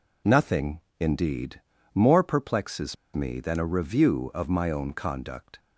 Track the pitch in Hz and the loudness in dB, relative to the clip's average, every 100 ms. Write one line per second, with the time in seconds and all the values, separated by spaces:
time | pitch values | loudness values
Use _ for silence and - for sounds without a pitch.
0 | _ _ 101 135 - 82 73 78 _ _ | _ _ 4 4 4 -2 -2 -8 _ _
1 | 80 73 82 64 65 - _ _ _ 95 | -2 0 -2 -4 -8 -12 _ _ _ 2
2 | 117 170 - 147 - 110 - - 73 - | 6 6 4 -4 -2 -4 -4 -8 -8 -10
3 | _ 76 67 62 80 82 82 90 76 117 | _ -6 -4 -6 -4 -2 0 -2 -2 2
4 | 156 65 65 85 80 87 87 73 69 - | 4 2 -4 -6 -2 0 0 -2 -6 -6
5 | 82 69 65 64 _ - _ | -6 -6 -10 -12 _ -20 _